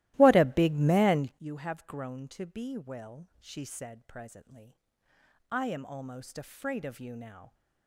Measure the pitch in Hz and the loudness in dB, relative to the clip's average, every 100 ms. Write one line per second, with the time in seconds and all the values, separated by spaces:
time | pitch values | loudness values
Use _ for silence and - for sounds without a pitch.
0 | _ - 269 202 139 147 165 147 147 185 | _ 8 10 10 6 4 2 4 4 6
1 | 208 160 135 _ 151 147 165 165 - 143 | 4 2 -2 _ -14 -10 -10 -12 -12 -12
2 | 131 127 135 - 175 214 247 254 131 123 | -10 -12 -14 -14 -12 -10 -10 -10 -10 -14
3 | 110 127 175 _ - - 139 - 120 117 | -14 -18 -20 _ -16 -14 -12 -12 -14 -16
4 | _ 123 226 98 _ 131 110 _ _ _ | _ -16 -16 -20 _ -20 -20 _ _ _
5 | _ _ _ _ _ 247 254 151 135 139 | _ _ _ _ _ -6 -4 -6 -10 -12
6 | 131 127 127 - - - 269 262 147 120 | -12 -14 -14 -16 -16 -10 -8 -6 -8 -12
7 | 127 233 233 190 185 _ _ _ | -14 -12 -16 -20 -20 _ _ _